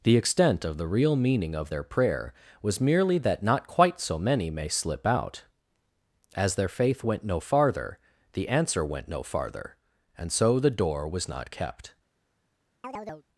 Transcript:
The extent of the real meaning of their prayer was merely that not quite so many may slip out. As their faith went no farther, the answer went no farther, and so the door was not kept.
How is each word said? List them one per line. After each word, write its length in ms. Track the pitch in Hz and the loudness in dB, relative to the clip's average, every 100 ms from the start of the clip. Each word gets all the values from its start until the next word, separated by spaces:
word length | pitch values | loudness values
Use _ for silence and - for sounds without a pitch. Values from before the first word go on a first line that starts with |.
The 140 | 117 117 | 6 4
extent 480 | - - 175 90 | 4 4 4 4
of 120 | 82 76 | -2 -4
the 100 | 82 | -2
real 280 | 104 151 | 2 2
meaning 380 | 143 123 127 82 | 4 2 2 0
of 160 | 78 76 | -4 -4
their 160 | 73 | -6
prayer 500 | - - 123 67 57 _ - - | -4 0 2 0 -6 _ -20 -6
was 180 | 104 101 | -4 0
merely 380 | 131 170 190 180 | 2 2 2 0
that 260 | 110 87 | 0 0
not 240 | 101 135 | 0 0
quite 340 | - - 175 - | 0 2 2 2
so 200 | - 80 | -6 -2
many 320 | 101 123 82 | 0 0 -2
may 180 | 78 76 | -6 -6
slip 380 | - 82 71 107 | -4 -4 -2 0
out. 380 | 120 - - _ _ _ _ _ _ _ _ _ | 0 -2 -12 _ _ _ _ _ _ _ _ _
As 200 | - 95 | -2 -2
their 140 | - 95 | 0 -4
faith 340 | - 127 131 | 0 0 0
went 220 | 113 107 | -2 -4
no 160 | 107 87 | -2 -4
farther, 580 | - 143 143 104 57 - _ _ _ | 0 2 2 0 -8 -12 _ _ _
the 140 | - - | -6 0
answer 360 | 131 165 92 | 0 0 -2
went 240 | 76 73 - | -2 -6 -6
no 140 | 73 | -10
farther, 540 | - 73 60 50 - _ _ _ _ - | -4 -6 -6 -10 -14 _ _ _ _ -12
and 140 | 87 | -6
so 280 | - 113 127 | 2 4 4
the 120 | 143 | 2
door 380 | 107 87 73 76 | 2 0 0 -4
was 180 | 87 - | -6 -6
not 220 | 65 - | -8 -10
kept. 460 | - 71 - - _ _ _ _ _ _ _ _ _ 254 269 214 156 _ | -8 -8 -8 -20 _ _ _ _ _ _ _ _ _ 4 4 -2 -10 _